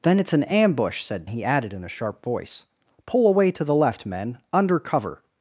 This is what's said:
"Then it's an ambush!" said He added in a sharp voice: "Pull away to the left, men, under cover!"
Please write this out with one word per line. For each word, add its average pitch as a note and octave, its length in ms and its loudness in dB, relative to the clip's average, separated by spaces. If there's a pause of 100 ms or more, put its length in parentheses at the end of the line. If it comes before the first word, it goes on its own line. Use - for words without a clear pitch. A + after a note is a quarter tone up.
"Then F3+ 160 4
it's F#3+ 140 0
an D3 120 2
ambush!" D3+ 580 2
said F#2 240 -8
He A2+ 160 -6
added A#2 300 0
in F#2 100 -10
a E2+ 100 -12
sharp G#2+ 300 -8
voice: - 400 -8 (400)
"Pull A#3+ 240 2
away F#3+ 240 4
to E3+ 120 -6
the D3 100 0
left, D3 320 0
men, G#2 320 -6 (160)
under F3+ 260 2
cover!" G#2 420 -4 (180)